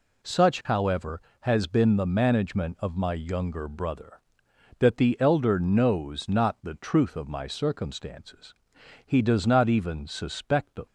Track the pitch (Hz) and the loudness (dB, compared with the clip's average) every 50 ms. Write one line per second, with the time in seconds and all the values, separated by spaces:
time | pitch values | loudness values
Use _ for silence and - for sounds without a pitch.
0 | _ _ _ _ _ - - - 180 185 - - - - 117 104 101 98 92 92 | _ _ _ _ _ -6 2 4 4 4 4 -2 -4 -2 0 0 2 0 0 -2
1 | - 80 80 80 _ _ _ _ - 123 117 110 95 85 - 117 113 113 104 98 | -4 -8 -12 -12 _ _ _ _ -2 0 0 0 0 0 2 4 4 6 4 4
2 | 95 90 90 104 123 127 120 113 101 - - 98 85 82 85 _ - 95 82 92 | 2 2 2 2 2 2 2 0 0 -2 -2 -4 -4 -4 -6 _ -8 -6 -4 -2
3 | 92 90 85 82 80 82 95 90 90 87 78 80 78 76 76 78 90 82 78 80 | -2 -2 -4 -6 -6 -4 -4 -4 -4 -4 -6 -6 -8 -10 -8 -6 -6 -6 -6 -8
4 | - - - _ _ _ _ _ _ _ _ _ _ _ - _ 127 123 - - | -14 -20 -20 _ _ _ _ _ _ _ _ _ _ _ -4 _ 2 2 4 4
5 | 127 120 120 - 131 143 170 156 123 117 101 92 87 90 98 113 123 127 104 82 | 2 2 2 2 2 2 2 4 2 2 2 2 2 2 2 4 4 2 2 0
6 | 73 71 73 73 - - 95 113 117 110 - _ - 85 78 - - - - 160 | -4 -8 -10 -10 -6 -2 0 0 0 0 -2 _ -12 -12 -12 -12 -8 0 0 0
7 | 135 - - 82 76 71 71 69 69 69 - - 147 151 143 - 101 73 - - | 0 0 -6 -10 -10 -8 -8 -8 -8 -10 -8 -4 -4 -4 -4 -4 -8 -8 -8 -12
8 | - 73 76 76 - - - _ - - _ _ _ _ _ _ - - - - | -14 -14 -16 -16 -20 -20 -20 _ -20 -20 _ _ _ _ _ _ -20 -20 -20 -20
9 | _ _ 135 131 110 113 117 104 82 113 127 127 123 113 117 113 87 87 80 76 | _ _ 0 2 2 2 2 2 2 4 4 4 4 4 2 0 0 -4 -6 -8
10 | 73 73 - - 85 71 - - - _ 143 143 - _ _ - 80 _ | -10 -10 -10 -10 -10 -10 -10 -12 -4 _ -2 -2 -2 _ _ -16 -14 _